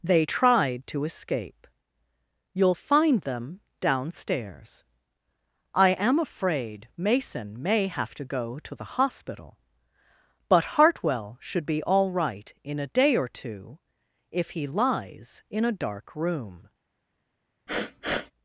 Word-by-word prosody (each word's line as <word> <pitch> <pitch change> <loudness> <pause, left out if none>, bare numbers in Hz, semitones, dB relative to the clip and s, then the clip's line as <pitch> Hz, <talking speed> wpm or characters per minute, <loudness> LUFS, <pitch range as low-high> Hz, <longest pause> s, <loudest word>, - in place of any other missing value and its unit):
They 170 -2 +4
tried 150 - +3
to 145 -1 -3
escape. 155 - -5 0.9
You'll 185 -2 +4
find 290 - +4
them 135 - -7 0.2
downstairs. 130 - -3 0.9
I 190 0 +7
am 240 - +3
afraid 125 - -3
Mason 175 - -1
may 200 +3 +2
have 120 -10 -5
to 145 - -8
go 125 +1 -5
to - - -11
the - - -12
hospital, 265 0 -2 0.9
but 315 - +4
Hartwell 125 - +4
should 170 -5 -4
be 155 -1 -1
all 195 0 +3
right 140 - -3
in 145 +1 -6
a 140 - -3
day 260 - +4
or 130 - 0
two, 115 - -10 0.5
if 175 -1 -2
he 150 -5 -5
lies 230 - -2
in 220 +2 0
a 235 - +2
dark 105 - -7
room." 150 - -5
160 Hz, 120 wpm, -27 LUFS, 125-200 Hz, 0.9 s, I